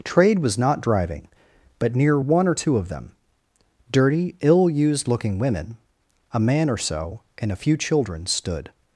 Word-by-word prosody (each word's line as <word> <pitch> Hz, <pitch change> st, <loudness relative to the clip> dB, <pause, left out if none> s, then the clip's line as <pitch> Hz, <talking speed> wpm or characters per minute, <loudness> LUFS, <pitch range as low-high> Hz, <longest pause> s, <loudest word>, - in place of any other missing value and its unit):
Trade 195 Hz, +4 st, +4 dB
was 125 Hz, -, -1 dB
not 130 Hz, +4 st, +1 dB
driving, 90 Hz, -10 st, -2 dB, 0.5 s
but 120 Hz, +1 st, -1 dB
near 145 Hz, +2 st, +3 dB
one 160 Hz, +7 st, +2 dB
or 170 Hz, -, +2 dB
two 150 Hz, -4 st, 0 dB
of 95 Hz, -5 st, -3 dB
them 70 Hz, -7 st, -12 dB, 0.8 s
dirty, 150 Hz, +7 st, +2 dB
ill 170 Hz, +5 st, +5 dB
used 145 Hz, -3 st, 0 dB
looking 110 Hz, -5 st, -2 dB
women, 115 Hz, -2 st, -3 dB, 0.6 s
a 115 Hz, -, -1 dB
man 145 Hz, +7 st, +2 dB
or 120 Hz, -, -1 dB
so, 85 Hz, +2 st, -5 dB, 0.2 s
and 110 Hz, -3 st, -4 dB
a 95 Hz, -, -5 dB
few 155 Hz, +9 st, 0 dB
children 100 Hz, -, -2 dB
stood. 85 Hz, -, -3 dB
130 Hz, 170 wpm, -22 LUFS, 105-150 Hz, 0.8 s, ill